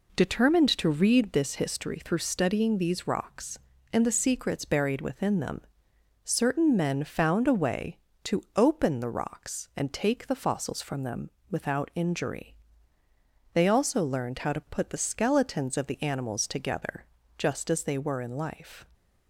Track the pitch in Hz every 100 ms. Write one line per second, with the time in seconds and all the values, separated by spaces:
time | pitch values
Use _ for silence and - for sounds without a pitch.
0 | _ - 180 - 262 349 269 - 170 147
1 | 202 254 202 143 139 - 170 - - -
2 | - 165 - - 185 208 220 208 170 180
3 | - - - - - - _ _ _ 226
4 | 233 - 269 254 208 160 - 147 139 139
5 | 151 - 196 202 127 - _ _ _ _
6 | _ _ - - 233 320 320 220 143 135
7 | 151 - 156 190 262 226 139 - - -
8 | _ _ - 202 - - 262 320 - 131
9 | 120 - - - - - - - 139 -
10 | 202 240 - 262 160 120 - - - 143
11 | 131 117 147 _ _ 160 - 139 - -
12 | 170 170 127 - - - _ _ _ _
13 | _ _ _ _ _ 170 180 233 285 240
14 | 151 131 123 127 151 147 _ - - 180
15 | - - 226 285 254 - 131 147 131 -
16 | 151 135 120 104 - 139 135 92 - -
17 | - _ _ - 156 135 - 160 - 139
18 | 147 131 123 127 156 - - - - _
19 | _ _